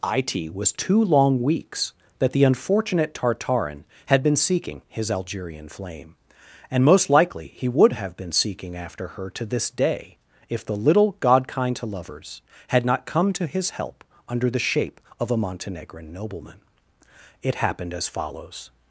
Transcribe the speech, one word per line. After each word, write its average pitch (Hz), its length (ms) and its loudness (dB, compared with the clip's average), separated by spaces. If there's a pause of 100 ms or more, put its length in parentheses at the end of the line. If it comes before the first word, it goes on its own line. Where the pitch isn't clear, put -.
I 104 180 0
T 85 280 -6
was 95 220 0
two 220 320 2
long 139 400 4
weeks - 500 -4 (240)
that 131 140 2
the 139 120 4
unfortunate 175 680 2
Tartarin 110 720 -2 (240)
had 131 160 4
been 147 120 4
seeking 143 520 -2
his 110 240 -6
Algerian 90 580 -8
flame, 82 460 -12 (560)
and 127 120 4
most 180 240 6
likely 135 480 2
he 127 140 -4
would 147 240 4
have 95 240 -8
been 90 140 -8
seeking 90 440 -2
after 87 340 -10
her 95 200 -10
to - 160 -8
this 117 240 -4
day - 480 -4 (320)
if 117 160 -6
the 107 100 -4
little 175 440 4
god 131 280 4
kind 127 280 -2
to - 100 -8
lovers 85 560 -12 (280)
had 123 140 4
not 123 220 0
come 190 280 2
to 180 120 -4
his 180 260 -4
help - 320 -10 (240)
under 123 220 0
the 120 100 -2
shape - 400 -2 (200)
of 113 100 -4
a 120 80 2
Montenegrin 85 760 -8
nobleman. 90 500 -12 (840)
It 135 120 0
happened 87 380 -4
as 87 140 -6
follows. 78 640 -10 (180)